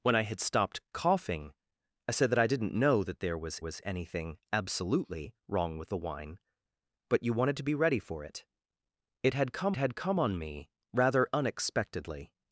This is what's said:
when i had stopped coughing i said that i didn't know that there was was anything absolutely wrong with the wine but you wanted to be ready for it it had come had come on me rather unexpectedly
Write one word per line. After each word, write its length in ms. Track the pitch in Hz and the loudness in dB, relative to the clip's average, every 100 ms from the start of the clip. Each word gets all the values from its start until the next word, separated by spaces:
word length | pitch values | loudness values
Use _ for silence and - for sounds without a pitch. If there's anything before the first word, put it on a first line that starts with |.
when 120 | 123 | 4
i 80 | 117 | 2
had 160 | 104 107 | 2 -4
stopped 420 | - 113 98 - _ | 0 2 2 -2 _
coughing 600 | - 165 185 - 82 73 _ _ _ _ _ - | -2 2 2 0 -4 -6 _ _ _ _ _ -6
i 40 | |
said 180 | 113 127 | 0 4
that 80 | 120 | 4
i 80 | 117 | 4
didn't 260 | 135 107 | 2 0
know 320 | 104 143 117 | 2 4 4
that 160 | 95 87 | 2 -2
there 160 | 90 82 | -2 -2
was 240 | 80 - | -4 -6
was 240 | 82 - | -8 -8
anything 560 | 98 90 87 87 82 78 _ | -6 -6 -4 -6 -6 -10 _
absolutely 840 | 107 95 - 90 151 - 82 73 _ - | -2 -2 -4 0 0 0 -8 -8 _ -2
wrong 280 | 98 85 80 | 0 0 -4
with 120 | 80 | -4
the 80 | 92 | -4
wine 420 | 82 73 76 85 _ _ _ _ _ _ _ | -4 -8 -10 -14 _ _ _ _ _ _ _
but 160 | 120 | 0
you 80 | 117 | 2
wanted 240 | 113 131 139 | 2 2 0
to 60 | |
be 120 | 139 | -2
ready 240 | 147 160 123 | 2 2 2
for 240 | - 80 | -2 -10
it 220 | 76 - _ _ _ _ _ _ _ _ | -8 -14 _ _ _ _ _ _ _ _
it 120 | 131 | 0
had 180 | 131 131 | 2 -2
come 260 | - 190 170 | 0 -2 0
had 180 | 135 | -2
come 260 | - 185 190 | -2 -2 2
on 200 | 127 90 | 2 0
me 320 | 78 73 71 _ _ | -4 -8 -12 _ _
rather 380 | 120 127 131 123 | 2 4 4 2
unexpectedly 1000 | 147 127 - - - 104 87 76 76 - _ _ | 2 0 -2 -4 -2 -2 -6 -6 -10 -12 _ _